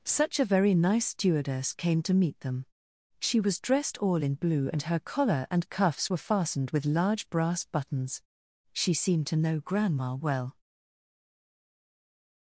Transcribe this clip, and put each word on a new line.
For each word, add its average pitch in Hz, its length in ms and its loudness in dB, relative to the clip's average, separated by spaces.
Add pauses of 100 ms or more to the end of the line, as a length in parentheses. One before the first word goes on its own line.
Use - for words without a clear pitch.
Such - 360 0
a 269 60 4
very 196 280 4
nice 185 340 4
stewardess 143 640 0
came 165 300 2
to 185 100 0
meet 185 260 2
them. 127 260 -4 (540)
She - 200 0
was 196 200 0
dressed - 400 -2
all 175 240 0
in 139 100 0
blue, 147 400 0
and 147 100 -2
her 165 160 -2
collar 190 520 0
and 175 180 0
cuffs - 420 0
were 180 80 -2
fastened 160 540 -2
with 143 140 -2
large 175 460 0
brass 170 340 -2
buttons. 135 580 -6 (500)
She - 200 -2
seemed 160 340 0
to 160 100 -2
know 160 220 0
grandma 147 560 -2
well. 131 400 -4 (1900)